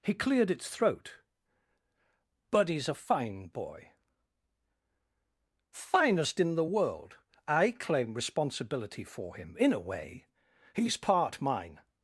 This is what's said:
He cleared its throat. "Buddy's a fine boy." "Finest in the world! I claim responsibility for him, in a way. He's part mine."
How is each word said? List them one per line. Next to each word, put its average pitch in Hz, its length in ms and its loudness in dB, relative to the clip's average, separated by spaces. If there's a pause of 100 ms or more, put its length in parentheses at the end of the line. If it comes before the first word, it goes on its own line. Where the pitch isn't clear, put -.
He 208 100 0
cleared 247 360 2
its 175 200 -2
throat. - 520 -2 (1300)
"Buddy's 170 400 2
a 151 40 -2
fine 110 540 -2
boy." 80 440 -10 (1800)
"Finest 208 680 2
in 170 160 2
the 160 100 2
world! 160 540 -2 (280)
I 175 260 4
claim 127 420 -2
responsibility 120 920 -4
for 90 320 -12
him, 82 220 -14
in 262 140 4
a 120 80 -2
way. 87 460 -10 (480)
He's - 220 0
part 175 460 2
mine." 95 380 -4 (240)